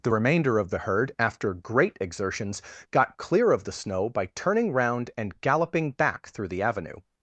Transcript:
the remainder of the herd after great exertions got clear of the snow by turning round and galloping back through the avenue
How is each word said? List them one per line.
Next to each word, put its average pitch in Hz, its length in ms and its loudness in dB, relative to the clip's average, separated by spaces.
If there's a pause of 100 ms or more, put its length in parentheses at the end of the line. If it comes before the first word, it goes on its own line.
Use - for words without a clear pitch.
the 120 80 2
remainder 120 500 4
of 95 100 0
the 95 100 -2
herd 110 400 0
after 110 340 0
great 120 460 0
exertions 98 640 -4 (300)
got - 240 2
clear 214 340 2
of 104 140 2
the 95 80 -10
snow 98 360 -2
by 98 180 -2
turning 214 440 -2
round 120 460 0
and 104 240 -8
galloping 156 500 0
back 131 380 -2
through 104 180 -8
the 90 160 -2
avenue 98 380 -4 (220)